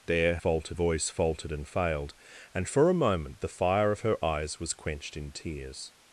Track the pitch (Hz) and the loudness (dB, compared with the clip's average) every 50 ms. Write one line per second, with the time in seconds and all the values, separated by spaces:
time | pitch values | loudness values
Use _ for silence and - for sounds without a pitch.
0 | _ - 85 82 82 85 85 85 - 90 80 80 78 - - - 85 85 82 78 | _ 0 2 4 4 4 2 2 2 2 2 2 -2 -4 -2 0 2 2 2 0
1 | - - - - 87 80 80 - - 76 78 73 71 - - 95 90 85 78 73 | -2 -4 -2 0 0 0 0 -2 -6 -8 -6 -8 -8 -4 -2 0 0 0 0 -2
2 | 71 71 - - - - - - - - - 95 92 - - 139 151 180 185 175 | -4 -8 -12 -16 -20 -20 -20 -20 -20 -8 -4 -4 -4 0 4 4 6 6 6 4
3 | 147 110 95 82 76 67 67 - - - - - 95 90 92 104 107 104 104 - | 4 2 2 2 -2 -6 -8 -8 -8 -8 -2 0 2 4 4 4 4 2 2 0
4 | - 110 107 - - 80 78 76 78 78 - - 85 78 - - - 82 76 71 | 0 0 0 2 2 0 0 0 -2 -4 -6 -8 -6 -8 -8 -6 -4 -6 -6 -6
5 | - - - 80 73 71 71 - - 85 78 69 67 65 65 - - - - _ | -8 -10 -10 -10 -10 -10 -12 -10 -8 -8 -8 -8 -10 -12 -12 -14 -16 -16 -18 _
6 | - - | -20 -20